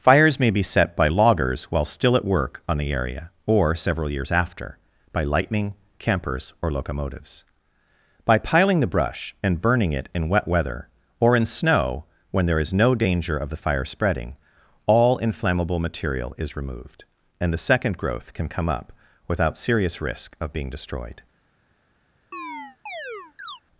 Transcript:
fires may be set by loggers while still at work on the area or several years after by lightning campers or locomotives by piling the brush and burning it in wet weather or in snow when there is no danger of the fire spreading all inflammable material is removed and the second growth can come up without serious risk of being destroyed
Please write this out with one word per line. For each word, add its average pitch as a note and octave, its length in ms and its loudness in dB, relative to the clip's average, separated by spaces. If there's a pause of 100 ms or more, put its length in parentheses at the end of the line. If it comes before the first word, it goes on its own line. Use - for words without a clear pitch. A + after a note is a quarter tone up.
fires D3 380 6
may B2+ 100 4
be G2+ 140 2
set F2+ 320 2
by D#2 140 4
loggers E2 560 2
while D#2 200 0
still B2 300 2
at - 100 0
work E2 420 -2
on D#2 120 0
the C#2+ 120 -2
area C2 380 -6 (160)
or F2+ 300 4
several D#2+ 340 -2
years C#2 220 -4
after - 480 -2 (340)
by E2 100 0
lightning G2+ 520 -2 (240)
campers D#2+ 600 -2
or E2 120 -2
locomotives C#2 760 -6 (800)
by A2 140 6
piling F3+ 400 2
the B2 80 2
brush D2+ 560 -2
and F2 180 2
burning A2+ 300 2
it C2+ 240 -4
in E2 120 0
wet F#2+ 200 2
weather D2 420 -2 (300)
or A#2+ 160 6
in A#2 100 2
snow D2+ 600 0 (260)
when F#2 160 2
there E2 120 4
is D#2 140 -2
no A#2 220 4
danger F2 420 0
of C#2 120 -6
the D2+ 120 -8
fire C2+ 240 -2
spreading C2 480 -4 (540)
all A#2+ 320 4
inflammable F2+ 600 0
material C#2 560 -4
is D2 200 -6
removed C2 500 -10 (340)
and F2 140 0
the E2 120 -2
second B2+ 300 0
growth B1 380 -6
can E2 140 -6
come E2+ 220 -4
up C2+ 220 -6 (360)
without E2+ 300 0
serious G#2+ 440 0
risk - 400 -8
of D2+ 120 -8
being C#2 180 -6
destroyed - 500 -12 (2500)